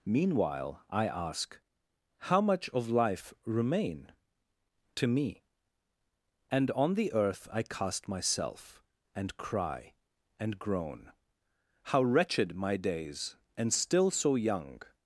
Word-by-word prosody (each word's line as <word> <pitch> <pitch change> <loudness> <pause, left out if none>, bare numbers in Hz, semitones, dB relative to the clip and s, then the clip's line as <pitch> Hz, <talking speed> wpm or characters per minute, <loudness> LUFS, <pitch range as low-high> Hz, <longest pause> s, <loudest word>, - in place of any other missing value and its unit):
Meanwhile, 105 - +1
I 110 +3 +1
ask, 85 -5 -4 0.7
how 185 +2 +5
much 195 -3 +2
of 120 -2 -2
life 115 -6 +1
remain 110 - -1 0.8
To - - +2
me; 135 +4 0 1.1
and 135 0 +3
on 145 +9 +2
the 220 -2 0
earth 100 -4 +1
I - - -1
cast - - -4
myself, - - -2 0.3
And 95 -1 -6
cry, - - -4 0.5
and 110 -2 -4
groan. 90 -7 -4 0.7
How 135 -2 +4
wretched 120 - +3
my 95 +1 -1
days, 80 -5 -4 0.2
And 115 0 0
still 180 +11 +5
so 150 -6 +3
young! 100 - -2
110 Hz, 115 wpm, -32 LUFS, 95-135 Hz, 1.1 s, how